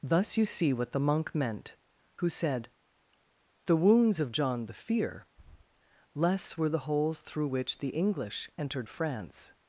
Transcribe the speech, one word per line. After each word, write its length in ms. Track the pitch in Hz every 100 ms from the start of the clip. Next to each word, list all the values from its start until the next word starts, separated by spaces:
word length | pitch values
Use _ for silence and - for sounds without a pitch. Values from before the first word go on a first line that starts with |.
Thus 340 | 131 165 214 -
you 80 |
see 280 | 214 - 160
what 180 | 120 120
the 80 | 139
monk 360 | 143 156 156
meant, 400 | 151 127 107 - - _ _ _ -
who 120 | 175
said, 400 | - 156 127 110 _ _ _ _ _ _ _ _ _
"The 100 | -
wounds 440 | 165 185 233 233 160
of 120 | 131
John 340 | 113 135 123
the 80 | 113
Fear 540 | - - 233 127 - - - - - _ _ _ _ _
less 440 | 143 170 190 - -
were 120 | 156
the 100 | 151
holes 420 | 139 147 156 156
through 260 | - 156 147
which 300 | 131 127 -
the 120 | 135
English 600 | - 202 160 107 - - -
entered 320 | 143 135 113
France 640 | - 160 120 85 - - _